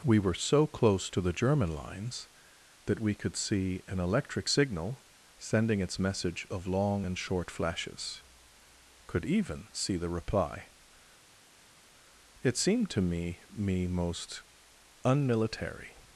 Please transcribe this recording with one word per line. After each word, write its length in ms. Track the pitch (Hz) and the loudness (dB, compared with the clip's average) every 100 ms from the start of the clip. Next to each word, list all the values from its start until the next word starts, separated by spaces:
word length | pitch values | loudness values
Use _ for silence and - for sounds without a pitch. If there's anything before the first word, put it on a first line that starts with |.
We 160 | 143 107 | 6 6
were 140 | 98 | 6
so 320 | 85 - 147 | 0 4 4
close 460 | 151 - 117 95 - | 4 4 4 4 0
to 100 | - | 0
the 120 | 90 | 0
German 420 | 82 120 147 90 | 2 2 4 2
lines 520 | 76 64 92 117 - - - - - - - | -2 -8 -8 -8 -10 -14 -20 -20 -20 -20 -12
that 140 | - 107 | -4 0
we 140 | 107 | 0
could 220 | 101 98 | 0 -4
see 480 | - - 104 95 92 | -4 0 0 0 -4
an 140 | - 92 | -4 -2
electric 500 | 87 117 - 107 - | 2 0 0 -6 2
signal 560 | - 143 87 90 131 - - - - | 2 2 0 -6 -8 -14 -20 -20 -16
sending 420 | - 110 113 104 | 0 2 4 2
its 180 | 90 - | 0 0
message 480 | 95 98 90 85 - | 0 0 -4 -4 -8
of 180 | 101 87 | -6 -2
long 360 | 95 101 101 | 0 2 0
and 140 | 92 90 | -2 -4
short 340 | - 92 85 | -2 -2 -2
flashes, 720 | - 82 85 - - - - - - - - - - - - - | -4 -4 -4 -10 -10 -12 -12 -18 -20 -20 -20 -20 -20 -20 -20 -4
could 180 | - | -4
even 440 | 107 208 170 73 - | 0 0 0 -6 -10
see 240 | - - 92 | -8 -2 -2
the 140 | 85 | -2
reply. 580 | 87 - 104 78 57 - - - - - - - - - - - - - - - - - - | -4 0 0 0 -4 -14 -20 -20 -20 -20 -20 -20 -20 -20 -20 -20 -20 -20 -20 -20 -20 -20 -2
It 140 | 131 - | 0 2
seemed 340 | - 240 214 | 2 2 2
to 100 | - | 2
me 400 | 90 85 87 85 - | 2 0 -4 -6 -12
me 380 | - 101 92 90 | -4 0 0 0
most 560 | 90 87 82 - - - - - - - - | 0 -2 -4 -10 -14 -16 -20 -20 -20 -20 -4
unmilitary. 920 | 123 139 135 113 110 - - - - - - | 2 2 2 2 0 -2 -8 -8 -16 -20 -20